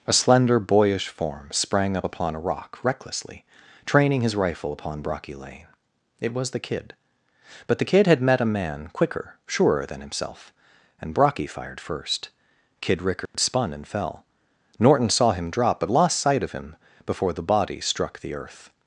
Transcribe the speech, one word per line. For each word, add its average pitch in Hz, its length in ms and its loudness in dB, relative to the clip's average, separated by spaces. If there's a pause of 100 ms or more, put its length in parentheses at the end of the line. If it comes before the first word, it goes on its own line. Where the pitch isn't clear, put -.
A 113 60 0
slender, 123 460 4
boyish 98 500 2
form 73 420 -8
sprang 98 440 0
up 90 120 -4
upon 82 320 -4
a 80 40 -10
rock 82 440 -6
recklessly, - 600 -6 (400)
training 143 360 4
his 110 160 0
rifle 85 360 0
upon 76 300 -8
Brocky 76 320 -6
Lane. 69 320 -16 (540)
It 117 120 -4
was 127 180 -4
the 120 100 -6
Kid. - 340 -8 (720)
But 117 120 2
the 131 60 2
Kid 190 220 6
had 156 160 6
met 127 180 4
a 120 60 2
man 82 480 -2
quicker, - 440 -4 (100)
surer, 80 400 2
than 67 140 -10
himself, - 520 -10 (480)
and 80 140 -8
Brocky 135 320 2
fired 67 320 -12
first. - 500 -8 (500)
Kid 87 220 0
Rickard - 380 -4
spun 123 340 -2
and 73 140 -12
fell. 95 360 -6 (540)
Norton 123 320 6
saw 117 220 4
him 90 180 -4
drop 113 300 0
but 82 100 -2
lost 156 300 2
sight 139 240 2
of 78 80 -6
him 71 240 -12 (320)
before 92 260 -2
the 85 80 -6
body 85 400 0
struck - 380 -4
the 71 160 -8
earth. - 340 -14 (160)